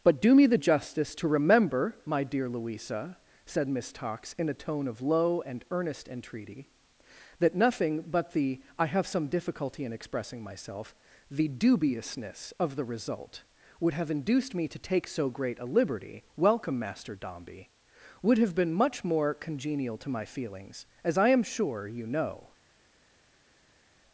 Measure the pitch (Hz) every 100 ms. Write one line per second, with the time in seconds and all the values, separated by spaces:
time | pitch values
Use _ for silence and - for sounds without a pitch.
0 | 175 143 220 269 277 233 170 147 - -
1 | 147 - 165 147 151 226 185 131 185 -
2 | 151 147 139 135 127 120 117 110 - 107
3 | 147 185 _ _ - 170 139 131 - -
4 | 120 110 - - 160 170 - 151 135 110
5 | 131 160 170 175 143 123 - 180 175 -
6 | - 123 - 113 104 127 139 _ _ _
7 | _ - - - 170 180 240 - 165 156
8 | 165 170 - 160 135 131 - - 160 185
9 | 175 185 147 175 175 - 135 - 127 113
10 | - 123 107 123 101 98 - 101 113 _
11 | _ - _ 143 156 127 240 226 147 113
12 | - - 104 - - - 170 139 120 117
13 | - 107 - - _ _ - - 170 147
14 | 156 151 131 262 - 180 156 - - 185
15 | - - 139 120 127 117 123 190 220 107
16 | 104 107 _ - 185 226 - 127 104 98
17 | - 98 101 87 87 90 - _ _ _
18 | - - 190 233 220 170 170 170 269 -
19 | 180 160 147 151 - 147 143 147 127 110
20 | 139 120 104 - 117 95 98 - - _
21 | 175 165 226 262 214 - 180 110 101 117
22 | 110 147 127 - - _ _ _ _ _
23 | _ _ _ _ _ _ _ _ _ _
24 | _